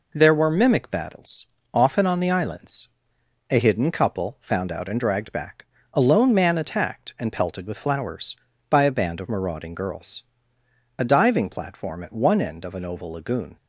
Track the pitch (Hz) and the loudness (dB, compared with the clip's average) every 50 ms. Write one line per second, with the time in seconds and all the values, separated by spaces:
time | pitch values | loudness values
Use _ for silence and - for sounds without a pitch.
0 | _ _ _ 147 156 156 156 151 156 156 156 180 233 262 220 135 - _ - 85 | _ _ _ 6 6 6 6 4 2 2 2 4 4 4 4 2 0 _ -6 -6
1 | 80 80 - - - - - - - _ _ _ _ _ - 117 123 - - - | -6 -8 -12 -14 -8 -6 -6 -6 -6 _ _ _ _ _ 2 2 2 4 4 2
2 | 190 185 180 180 180 180 185 185 156 95 80 85 - - - - - _ _ _ | 2 2 0 0 0 0 0 0 -2 -4 -6 -8 -10 -6 -4 -4 -6 _ _ _
3 | _ _ _ _ _ _ _ _ _ _ 147 117 120 117 92 104 127 165 - - | _ _ _ _ _ _ _ _ _ _ 2 4 4 4 4 4 0 -2 2 0
4 | 151 101 _ 92 87 104 - _ _ - 117 92 92 90 82 82 90 87 104 120 | 0 0 _ -4 -6 -6 -8 _ _ -2 -2 -2 0 -4 -6 -6 -6 -4 -4 -2
5 | 123 107 98 101 110 - - 80 73 82 - - - _ _ _ _ _ - 147 | -2 0 -2 -2 -4 -6 -8 -8 -8 -8 -16 -20 -20 _ _ _ _ _ 0 2
6 | 127 127 151 202 247 262 226 190 185 170 170 165 151 - - 214 180 92 - _ | 4 4 4 4 4 4 4 4 2 2 0 -2 -4 -4 -4 -4 -4 -4 -6 _
7 | _ - - - 120 113 - - 95 85 - - 90 101 107 - - 143 139 139 | _ -20 -12 -6 -6 -6 -2 -2 -2 -2 -2 -8 -10 -10 -10 -6 -4 -4 -2 -2
8 | 123 90 80 - - - - _ _ _ _ _ _ _ - 143 143 143 131 131 | -4 -8 -8 -8 -8 -8 -8 _ _ _ _ _ _ _ 4 4 4 4 2 0
9 | 95 85 85 85 92 101 113 98 92 90 80 78 82 82 85 87 95 95 82 85 | -2 -2 -2 -6 -6 -4 -4 -2 -2 -2 -4 -6 -8 -10 -8 -6 -6 -6 -6 -10
10 | - - - - _ _ _ _ _ _ _ _ _ _ _ _ _ _ _ - | -10 -8 -10 -10 _ _ _ _ _ _ _ _ _ _ _ _ _ _ _ -6
11 | 127 120 139 143 196 247 233 170 101 90 - - 80 92 - - - 92 80 87 | 2 2 4 4 4 4 2 0 -2 -2 -6 -10 -10 -10 -12 -10 -10 -8 -8 -8
12 | 87 - - 107 117 160 208 208 120 82 80 82 85 90 - 92 90 87 87 87 | -10 -10 -6 0 2 2 2 2 0 -4 -6 -10 -12 -10 -8 -8 -8 -8 -8 -8
13 | 90 82 82 85 82 - 123 123 87 69 - _ _ | -8 -10 -10 -10 -6 -4 -4 -4 -4 -8 -14 _ _